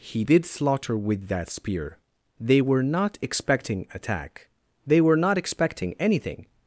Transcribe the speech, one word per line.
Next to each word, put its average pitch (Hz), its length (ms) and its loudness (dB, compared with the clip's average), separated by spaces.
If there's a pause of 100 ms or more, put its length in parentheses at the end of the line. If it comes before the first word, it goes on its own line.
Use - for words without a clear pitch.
He 110 200 -4
did 156 260 4
slaughter 135 500 -2
with 104 300 -2
that 92 240 -4
spear. 82 480 -6 (420)
They 131 220 4
were 131 220 2
not 180 360 -2
expecting - 720 -4
attack. - 540 -8 (400)
They 151 140 6
were 160 160 6
not 185 220 2
expecting - 600 -4
anything. 135 480 -2 (200)